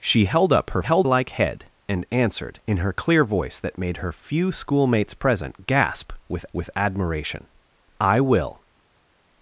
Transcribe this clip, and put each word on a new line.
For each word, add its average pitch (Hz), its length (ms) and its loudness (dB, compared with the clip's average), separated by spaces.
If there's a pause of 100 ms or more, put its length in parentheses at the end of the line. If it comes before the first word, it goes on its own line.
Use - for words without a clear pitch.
She 110 220 4
held 160 260 2
up 113 200 2
her 92 100 -2
held 160 260 2
like 131 260 2
head - 360 -2 (240)
and 95 200 -2
answered 113 560 -2
in 104 120 0
her 92 160 -2
clear 160 320 2
voice, 92 340 -2
that - 180 -6
made 90 200 -4
her 87 160 -6
few 175 360 -2
schoolmates 131 640 0
present 90 520 -2
gasp - 480 -2 (160)
with 87 240 -6
with 87 240 -4
admiration: 92 720 -2 (520)
"I 104 220 4
will!" 113 420 2 (800)